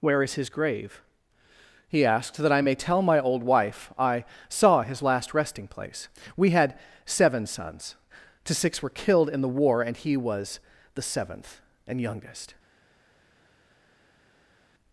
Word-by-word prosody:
Where 140 -3 +3
is 135 - -1
his 135 -3 -5
grave?" 150 -10 -4 0.9
he 150 -3 +2
asked," 110 +7 0
that 155 0 +2
I 140 0 +5
may 135 -1 +2
tell 175 +7 0
my 165 -5 +4
old 130 -3 -1
wife 125 -5 +1
I 120 -2 0 0.2
saw - - +6
his 135 0 -6
last 130 -2 0
resting 130 -10 -2
place. - - -12 0.3
We 190 +1 +4
had 145 -7 +3 0.3
seven - - +3
sons; - - -10 0.5
to - - -2
six - - -1
were - - -5
killed 180 -9 +3
in 140 -2 -3
the 130 - 0
war, 130 -2 +2
and 120 0 -4
he 145 0 -2
was 100 -6 -5 0.3
the - - -8
seventh - - -7 0.3
and 125 0 -6
youngest." 115 -4 -9
135 Hz, 150 wpm, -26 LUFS, 120-150 Hz, 0.9 s, saw